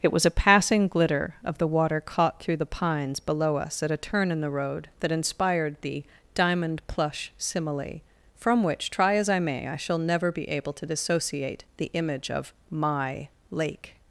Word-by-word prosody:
It 170 - +6
was 165 +2 +4
a 170 - +7
passing 200 +2 +7
glitter 165 -3 +1
of 170 -4 -5
the 165 - +3
water 160 -1 +2
caught 165 +2 +1
through 165 - -1
the 160 - -1
pines 145 -4 -2
below 155 -1 0
us 150 +2 -4
at 155 - 0
a 155 - 0
turn 195 +3 0
in 160 -2 -1
the 150 - -2
road 140 0 -4
that 175 - 0
inspired 160 -1 0
the 145 0 -6 0.3
Diamond 175 -3 +2
plush 150 -3 -3
simile 155 -2 -4 0.4
from 235 -1 +4
which 155 -5 -1
try 195 +1 +4
as 210 0 +2
I 195 -2 +4
may, 150 -7 -2
I - - -5
shall 170 +3 -2
never 170 +2 +1
be 160 -3 -7
able 145 0 -3
to 140 - -10
dissociate 150 -3 -2
the - - -4
image 150 -5 -2
of - - -5 0.2
my 145 -3 -2 0.2
Lake. 155 -1 -5
160 Hz, 185 wpm, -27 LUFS, 150-175 Hz, 0.4 s, a